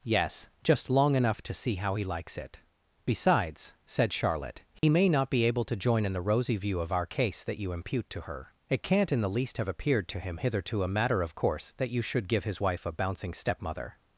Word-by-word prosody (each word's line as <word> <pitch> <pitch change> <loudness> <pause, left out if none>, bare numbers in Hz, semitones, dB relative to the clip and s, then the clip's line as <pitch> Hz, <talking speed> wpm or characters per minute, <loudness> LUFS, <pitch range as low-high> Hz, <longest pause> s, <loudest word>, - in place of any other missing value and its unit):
"Yes, - - +1
just - - +4
long 140 +2 +5
enough 120 -5 +2
to - - -6
see 120 -5 0
how 95 +1 -2
he 105 +1 -2
likes 85 -4 -4
it. - - -11 0.4
Besides," - - +2
said - - +1
Charlotte, - - -2
"he 155 - +3
may 175 +6 +6
not 135 -7 +3
be 125 -3 +3
able 120 +1 +3
to 120 - -2
join 110 0 +2
in 95 - -3
the 90 -1 -4
rosy 115 +3 +2
view 100 -2 -2
of 85 -1 -4
our 90 -1 +1
case 85 - -1
that - - -5
you 95 -3 -4
impute 100 +6 -4
to - - -7
her. - - -11 0.2
It - - 0
can't 195 -2 +3
in 130 -5 +2
the 100 - 0
least 120 +5 -2
have 110 - -2
appeared 110 +1 0
to 100 - -5
him 90 -2 -7
hitherto 105 0 -1
a 90 - 0
matter 110 +3 +2
of 80 -2 -4
course - - -1
that 130 -2 -2
you 120 -1 0
should 115 -4 -1
give 110 -1 +1
his 105 -2 -3
wife 90 -3 -1
a 85 - -3
bouncing 95 +1 -3
stepmother." - - -4
105 Hz, 235 wpm, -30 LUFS, 95-125 Hz, 0.4 s, may